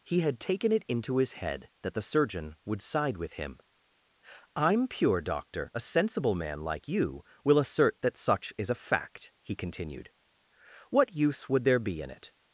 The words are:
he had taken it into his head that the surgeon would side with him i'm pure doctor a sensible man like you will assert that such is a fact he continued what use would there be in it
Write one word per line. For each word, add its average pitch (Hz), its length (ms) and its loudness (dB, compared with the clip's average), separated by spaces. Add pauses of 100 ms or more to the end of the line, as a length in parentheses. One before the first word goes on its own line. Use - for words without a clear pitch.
he 175 180 0
had 147 180 0
taken 208 320 0
it 220 160 0
into 123 300 0
his 131 160 2
head 71 360 -6 (120)
that 92 120 -4
the 110 80 -2
surgeon 92 540 0 (100)
would 104 160 -4
side 147 360 -2
with 82 160 -8
him 71 260 -8 (960)
i'm 196 320 4
pure 104 340 2
doctor 78 520 -6
a 120 60 -4
sensible 165 560 2
man 76 280 -4
like 78 260 -6
you 87 360 -2 (200)
will 143 140 6
assert - 440 2
that 127 140 0
such - 420 0
is 101 120 -4
a 120 40 0
fact - 580 -6 (100)
he 104 140 -6
continued 80 560 -8 (760)
what 269 240 2
use 147 340 0
would 131 160 2
there 127 160 4
be 92 220 -4
in 65 80 -8
it - 220 -16 (220)